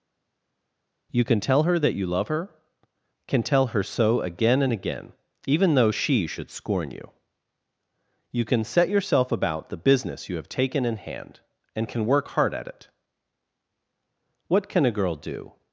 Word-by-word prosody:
You 120 Hz, 0 st, +3 dB
can 115 Hz, -4 st, +2 dB
tell 140 Hz, +7 st, +3 dB
her 175 Hz, +1 st, +3 dB
that 150 Hz, -, +2 dB
you 95 Hz, -, -3 dB
love 90 Hz, +1 st, -1 dB
her; 155 Hz, +3 st, -3 dB, 0.7 s
can -, -, +1 dB
tell 135 Hz, 0 st, +3 dB
her 105 Hz, -3 st, 0 dB
so 115 Hz, +4 st, +1 dB
again 115 Hz, +10 st, +2 dB
and 130 Hz, -2 st, +2 dB
again 110 Hz, -5 st, -5 dB, 0.3 s
even 160 Hz, +5 st, +4 dB
though 120 Hz, -6 st, +5 dB
she 110 Hz, -, +1 dB
should 80 Hz, -, -7 dB
scorn -, -, -4 dB
you. -, -, -13 dB, 1.2 s
You 120 Hz, -2 st, -1 dB
can 115 Hz, -2 st, +1 dB
set 175 Hz, +10 st, +3 dB
yourself 195 Hz, -11 st, +2 dB
about -, -, -2 dB
the -, -, -7 dB
business 130 Hz, +4 st, +1 dB
you 90 Hz, -, -3 dB
have 80 Hz, -4 st, -8 dB
taken 130 Hz, 0 st, -1 dB
in 115 Hz, -1 st, -1 dB
hand 105 Hz, -, -11 dB, 0.4 s
and 110 Hz, 0 st, -2 dB
can 110 Hz, -2 st, -3 dB
work 140 Hz, +3 st, +2 dB
hard -, -, +1 dB
at -, -, -7 dB
it. -, -, -17 dB, 1.6 s
What 200 Hz, +1 st, +1 dB
can 170 Hz, -7 st, +3 dB
a 120 Hz, -, +2 dB
girl 95 Hz, -6 st, -1 dB
do?" 75 Hz, -, -10 dB
125 Hz, 170 wpm, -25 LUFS, 110-145 Hz, 1.6 s, though